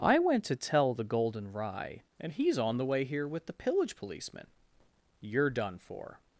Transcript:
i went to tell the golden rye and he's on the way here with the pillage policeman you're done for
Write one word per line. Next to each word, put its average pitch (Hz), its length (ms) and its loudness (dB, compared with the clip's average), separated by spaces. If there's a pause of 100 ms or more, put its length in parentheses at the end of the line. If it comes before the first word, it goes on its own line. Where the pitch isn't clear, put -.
i 240 160 6
went 330 280 4
to 135 100 0
tell 135 400 2
the 113 80 -4
golden 110 480 0
rye 101 500 -6 (180)
and 160 140 -6
he's 285 240 2
on 117 200 2
the 131 80 0
way 135 200 2
here 143 220 -2
with 156 180 -6
the - 80 -10
pillage 349 420 0
policeman - 520 -12 (720)
you're 127 300 2
done 104 280 -2
for - 420 -14 (200)